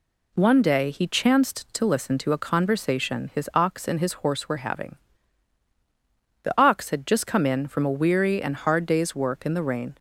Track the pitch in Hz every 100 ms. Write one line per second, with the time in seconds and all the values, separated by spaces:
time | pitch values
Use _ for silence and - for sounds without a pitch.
0 | _ _ _ - 202 269 180 139 139 139
1 | 180 - 247 269 262 - - - 226 135
2 | - 135 - 151 - 170 185 220 - 131
3 | - 123 135 - 147 165 - - - 170
4 | 175 - 151 139 - 151 123 - - -
5 | _ _ _ _ _ _ _ _ _ _
6 | _ _ _ _ - - 277 208 - 147
7 | 135 220 - 214 143 131 139 - 143 139
8 | 160 185 196 196 143 139 - 165 165 160
9 | 165 139 131 131 151 165 147 123 123 -